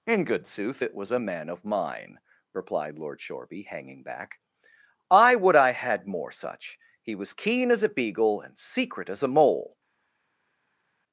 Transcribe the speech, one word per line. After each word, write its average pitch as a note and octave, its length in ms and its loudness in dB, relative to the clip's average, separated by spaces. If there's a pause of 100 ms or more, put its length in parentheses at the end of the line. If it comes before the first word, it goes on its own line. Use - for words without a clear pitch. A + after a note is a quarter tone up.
"In A3 160 2
good G#2+ 240 -2
sooth, A2 360 -6
it - 140 -4
was G2+ 160 -8
a B2 80 0
man F2 320 -6
of F2 160 -10
mine," B1+ 540 -4 (340)
replied D#2 460 -6
Lord D2 200 -10
Shoreby, D2 440 -12
hanging C2+ 400 -14
back. - 360 -14 (720)
"I A#3 260 8
would F#3 220 6
I C3 140 8
had G#2+ 360 -4
more E2+ 240 -6
such. - 460 -14 (240)
He A2+ 140 -8
was G2 180 -8
keen A#3+ 380 0
as G#3+ 120 4
a A3 60 0
beagle A2 520 0
and C2 180 -20
secret - 500 -6
as G2+ 140 -4
a C3+ 40 0
mole." B2+ 480 4 (1400)